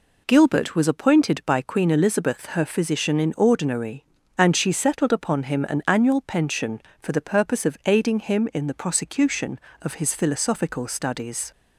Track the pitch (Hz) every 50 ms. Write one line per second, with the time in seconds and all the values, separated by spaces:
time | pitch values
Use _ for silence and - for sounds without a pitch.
0 | _ _ _ _ _ - 247 294 320 277 - - 190 - - 170 151 156 147 -
1 | - 269 294 311 285 - 156 - _ - 139 131 - - - 202 185 165 156 151
2 | 175 214 - - 175 135 123 - - - - 170 156 - - 202 170 160 156 -
3 | - 156 151 151 156 160 - - 208 233 240 - 156 139 123 120 117 110 - 139
4 | _ _ _ _ _ _ _ - 180 180 170 - - 190 175 - - 269 - -
5 | - - 151 147 - - 156 143 131 131 143 139 139 - - 147 - - 185 214
6 | 233 262 269 269 _ - - 175 156 143 - - - 113 110 110 _ - _ _
7 | - - 151 147 _ - - 202 208 - 254 - - 156 139 - _ 196 202 220
8 | 214 233 220 214 - - 202 208 226 - - 151 143 147 135 - - 185 165 -
9 | - - - - 185 180 - - - - 135 - _ - - _ - 156 - -
10 | 156 - - - 175 151 139 - - - 220 - 180 156 - 131 123 117 - -
11 | - 131 123 - 117 117 113 - - - _ _ _ _ _